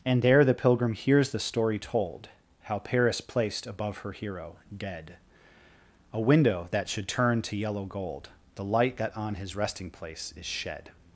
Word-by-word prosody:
And 125 Hz, -1 st, +3 dB
there 130 Hz, +4 st, +8 dB
the 130 Hz, -3 st, +5 dB
pilgrim 120 Hz, -2 st, +3 dB
hears 135 Hz, +5 st, +4 dB
the -, -, -4 dB
story 110 Hz, -3 st, 0 dB
told, 95 Hz, -5 st, -4 dB, 0.3 s
How -, -, -4 dB
Paris 120 Hz, -2 st, +2 dB
placed 115 Hz, -1 st, -3 dB
above 105 Hz, -2 st, -6 dB
her 100 Hz, -, -9 dB
hero, 95 Hz, -5 st, -10 dB, 0.2 s
dead, 95 Hz, -6 st, -10 dB, 1.0 s
A 110 Hz, -, -4 dB
window 110 Hz, -, +5 dB
that 105 Hz, -3 st, -1 dB
should 105 Hz, -3 st, -4 dB
turn 120 Hz, 0 st, +2 dB
to 105 Hz, -, -5 dB
yellow 105 Hz, -1 st, -4 dB
gold 95 Hz, -1 st, -8 dB, 0.3 s
The 100 Hz, -, -8 dB
light 120 Hz, +5 st, +2 dB
that 110 Hz, 0 st, -4 dB
on 105 Hz, -1 st, -5 dB
his 95 Hz, -1 st, -9 dB
resting 100 Hz, -3 st, -4 dB
place 80 Hz, -2 st, -10 dB
is -, -, -15 dB
shed. -, -, -6 dB
105 Hz, 170 wpm, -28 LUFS, 100-120 Hz, 1.0 s, there